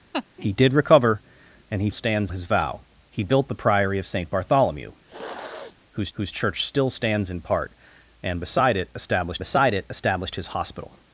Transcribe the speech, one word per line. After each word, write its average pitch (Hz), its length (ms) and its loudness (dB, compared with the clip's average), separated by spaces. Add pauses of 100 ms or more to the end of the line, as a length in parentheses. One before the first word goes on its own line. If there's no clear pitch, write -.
(400)
He 101 140 -2
did 131 200 4
recover 127 480 6 (480)
and 98 120 -2
he 104 100 2
stands 107 400 0
his 90 140 -6
vow. 82 360 0 (300)
He 113 120 -4
built 131 260 2
the 101 60 -4
Priory 101 440 2
of 92 80 -2
Saint 87 220 0
Bartholomew, 95 640 0 (1000)
whose 101 200 -4
whose 101 180 -6
church - 340 -2
still 135 240 0
stands 107 400 0
in 87 120 -6
part 85 320 -2 (500)
and 90 160 -2
beside 107 380 2
it 90 180 -4
established 87 480 -4
beside 127 360 2
it 95 160 -4
established 92 460 -4
his 90 140 -6
hospital. - 500 -8 (140)